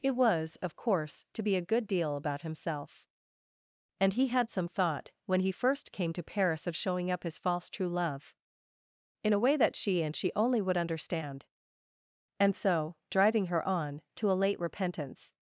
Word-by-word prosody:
It 270 - +2
was, 215 -12 +2
of 180 -4 -5
course, 175 -10 -1
to 220 - -4
be 200 -2 +2
a 185 - +1
good 225 +6 +1
deal 170 -7 0
about 145 0 -3
himself; 160 -2 -6 0.9
and 195 0 +4
he 260 +5 +3
had 245 -2 +2
some 185 -6 -2
thought 170 -4 -1
when 185 0 +2
he 190 0 +1
first 255 +8 0
came 175 -4 -2
to 175 - -5
Paris 175 -3 0
of 175 -2 -3
showing 180 0 0
up 180 - -2
his 170 -3 -3
false 175 -1 -1
true 190 -3 -3
love 170 -5 -3 0.9
in 215 0 +4
a 200 - +4
way 275 +6 +4
that - - +4
she 185 -5 +2
and 155 0 -2
she - - +1
only 230 +1 +3
would 185 -2 +1
understand, 160 -4 -3 0.9
and 200 -1 +5
so 165 -3 +1
driving 200 0 +4
her 170 -2 +1
on 155 -5 -1
to 205 -3 +2
a - - +5
late 195 +1 +1
repentance. 170 -4 -4
180 Hz, 185 wpm, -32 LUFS, 165-200 Hz, 0.9 s, and